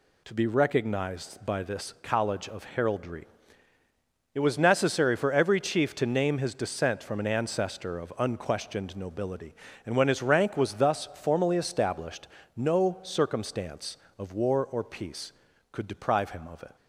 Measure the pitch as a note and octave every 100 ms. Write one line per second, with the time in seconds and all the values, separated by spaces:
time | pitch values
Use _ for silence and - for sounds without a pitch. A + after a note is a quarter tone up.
0 | _ _ - A2 A2+ A#2 C#3+ C3+ A2 G2+
1 | F#2 F2+ - - G#2 G2 F#2 G2 - -
2 | - A#2 G#2 G2 - G#2+ - - A#2 G2
3 | F2 E2 - _ _ _ _ _ _ _
4 | _ _ _ C#3 C#3+ B2 E3+ F#3+ F3+ -
5 | C#3 A#2 C#3 C#3+ E3+ G3 - F#3 C#3+ -
6 | A#2+ B2+ C#3+ C#3+ C3 - A2+ - C#3 G#2
7 | - G#2+ G#2+ A2 A2+ - F#2+ - F#2 E2+
8 | E2+ - B2 A2+ - G#2+ - G#2 F#2 F#2+
9 | F#2 E2 F#2+ F2+ E2 - - - - B2
10 | C3+ C3 B2+ D3+ G3+ D3 B2+ G#2 C#3 D#3
11 | - - - D#3 F3+ F3 - - G2 E2+
12 | E2 - - - - - C#3 F3 F#3 F3+
13 | - - D3 A#2+ G#2 - F2+ D2 - -
14 | - - F#2+ F#2+ B2 C3+ C3 A#2+ A2 -
15 | F#2 - - _ _ _ _ - G#2+ G#2
16 | - G#2+ G2+ F2 E2 E2 - -